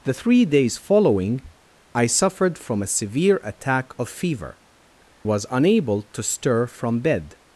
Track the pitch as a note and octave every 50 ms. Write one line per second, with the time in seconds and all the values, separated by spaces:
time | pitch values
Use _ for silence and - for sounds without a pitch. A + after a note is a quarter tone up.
0 | _ C#3 B2+ - - A#3 B3 B3 A#3+ E3 C#3+ C#3+ C3+ A2+ - - - - G3 G#3+
1 | G#3 D3 G#2+ F#2+ F#2 G2+ A#2+ C3+ - - _ _ _ _ _ _ _ _ _ B2
2 | A#2+ A#2 - - F#3+ F#3+ F#3 - F#3+ F#3 D#3+ - - - A#2 G2+ G2+ F#2+ - -
3 | A2+ G2 G#2+ C#3 F3 G3 G3 - - G#2+ - _ - C#3 C3 C3 B2+ _ - -
4 | A#2+ - - - - F3 D3+ G#2+ D2+ B1 - _ _ _ _ _ _ _ _ _
5 | _ _ _ _ _ G#2 G#2+ G#2 - - B2 B2+ D3 F#3 A3 A3+ D#3+ A2+ G2+ G#2
6 | G#2 _ - - A2 - - - - C#3+ A#2+ A#2 B2 A#2+ - - - A#2 A#2 A#2
7 | B2 D#3+ C#3+ F#2 D2+ D2+ - _ _ _ _